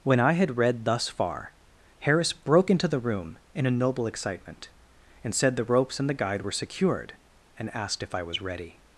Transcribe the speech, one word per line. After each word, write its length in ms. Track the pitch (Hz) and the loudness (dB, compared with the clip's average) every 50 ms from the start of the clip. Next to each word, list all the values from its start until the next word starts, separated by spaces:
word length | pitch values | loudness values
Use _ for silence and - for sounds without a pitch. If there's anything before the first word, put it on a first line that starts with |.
| _ | _
When 160 | 135 131 120 | 4 4 4
I 140 | 120 139 170 | 4 4 4
had 240 | 170 190 156 123 | 2 0 0 2
read 280 | 120 117 120 120 117 110 | 2 2 2 2 0 0
thus 240 | 117 113 - - - | -2 0 0 -2 -6
far, 440 | - - 101 87 76 - - - - _ _ - _ _ _ - _ _ | -2 -2 -2 -2 -2 -6 -12 -14 -18 _ _ -20 _ _ _ -20 _ _
Harris 340 | - 143 147 170 165 - - | 0 2 2 2 2 -2 -4
broke 380 | - - 139 147 175 185 - | -6 0 6 6 6 8 6
into 160 | 196 165 - | 2 2 2
the 120 | 165 156 131 | 0 -2 -2
room 380 | 117 120 107 98 85 80 87 - _ _ - | -2 -2 -2 -2 -6 -8 -12 -16 _ _ -6
in 140 | - 131 | -2 0
a 40 | 127 | 0
noble 360 | 123 120 127 127 127 127 117 | 2 2 2 0 0 0 -4
excitement 640 | 110 - - - 104 92 85 - - - - - - _ - - _ _ - - - - - - | -4 -4 -6 -6 -6 -6 -6 -12 -16 -16 -16 -18 -20 _ -20 -20 _ _ -20 -20 -20 -20 -10 -8
and 120 | 117 104 | -4 0
said 200 | - 139 131 127 | 2 2 2 2
the 80 | 120 113 | 0 0
ropes 360 | 113 120 127 135 131 - - | 2 4 2 2 2 -2 -4
and 100 | 139 139 | -2 -2
the 60 | 143 | -2
guide 280 | 131 110 95 101 98 | -2 -2 -2 -2 -4
were 120 | 98 101 | -4 -4
secured, 600 | - - - - - - 190 180 127 78 57 - - - _ _ _ _ _ _ _ | -6 -6 -6 -8 -2 0 0 0 0 -2 -6 -12 -16 -20 _ _ _ _ _ _ _
and 180 | - 110 110 - | -10 -10 -8 -6
asked 280 | 117 104 98 - - | -6 -6 -6 -6 -6
if 120 | - - - | -6 -6 -6
I 80 | 92 | -6
was 180 | 87 85 85 90 | -6 -6 -8 -6
ready. 380 | 95 92 90 87 87 80 - - _ _ _ | -6 -6 -8 -8 -10 -14 -16 -20 _ _ _